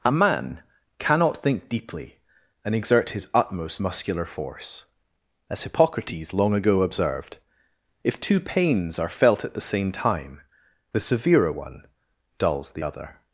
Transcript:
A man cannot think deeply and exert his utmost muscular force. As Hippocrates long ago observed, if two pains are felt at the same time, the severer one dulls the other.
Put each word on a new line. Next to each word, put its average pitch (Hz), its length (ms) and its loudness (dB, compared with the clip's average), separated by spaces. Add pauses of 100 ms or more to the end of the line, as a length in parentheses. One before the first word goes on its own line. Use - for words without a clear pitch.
A 123 80 4
man 139 500 0 (360)
cannot 160 400 2
think 135 320 -4
deeply - 480 -10 (480)
and 107 80 -2
exert 113 380 2
his 101 220 -6
utmost 90 480 0
muscular 90 460 -2
force. - 600 -8 (640)
As - 140 0
Hippocrates - 680 0
long 101 220 2
ago 98 280 2
observed, 73 560 -2 (680)
if - 160 -2
two 196 200 2
pains 131 580 0
are 85 120 -2
felt 117 340 4
at - 100 -10
the 107 80 -2
same 98 300 0
time, 73 480 -4 (520)
the 113 80 0
severer 117 520 2
one 69 320 -10 (560)
dulls 73 340 -2
the 82 120 -8
other. 69 400 -10 (120)